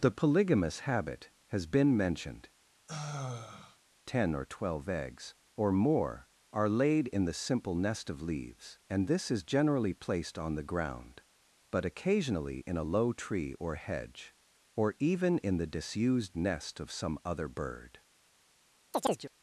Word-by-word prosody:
The 130 Hz, -, +7 dB
polygamous 155 Hz, -, +4 dB
habit -, -, -2 dB, 0.2 s
has 95 Hz, -5 st, -2 dB
been 140 Hz, -, +6 dB
mentioned. 90 Hz, -7 st, -1 dB, 1.6 s
Ten 80 Hz, -, +2 dB
or 70 Hz, -2 st, -3 dB
twelve 75 Hz, 0 st, -5 dB
eggs, 65 Hz, -1 st, -5 dB, 0.2 s
or 105 Hz, -2 st, +3 dB
more, 125 Hz, +12 st, +3 dB, 0.2 s
are 105 Hz, 0 st, +3 dB
laid 135 Hz, +5 st, +4 dB
in 100 Hz, -4 st, +1 dB
the 85 Hz, -, -1 dB
simple 110 Hz, -, -1 dB
nest 100 Hz, +5 st, -1 dB
of -, -, -7 dB
leaves, 70 Hz, -8 st, -7 dB
and 95 Hz, -1 st, +1 dB
this 180 Hz, +3 st, +2 dB
is 120 Hz, -7 st, 0 dB
generally 140 Hz, -8 st, +3 dB
placed 85 Hz, -1 st, -4 dB
on 80 Hz, -2 st, -3 dB
the 75 Hz, -, -5 dB
ground, 75 Hz, -6 st, -5 dB, 0.5 s
but 90 Hz, 0 st, 0 dB
occasionally 90 Hz, -, 0 dB
in 90 Hz, -, -3 dB
a 80 Hz, -2 st, -2 dB
low 110 Hz, +9 st, +3 dB
tree 85 Hz, -, -4 dB
or -, -, -5 dB
hedge, -, -, -8 dB, 0.4 s
or 105 Hz, -2 st, +3 dB
even 175 Hz, +2 st, +3 dB
in 95 Hz, -3 st, +1 dB
the 85 Hz, -, -1 dB
disused 110 Hz, -, 0 dB
nest 85 Hz, -, -2 dB
of -, -, -9 dB
some 80 Hz, -3 st, -3 dB
other -, -, -3 dB
bird. 60 Hz, -1 st, -8 dB
95 Hz, 140 wpm, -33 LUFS, 80-125 Hz, 1.6 s, The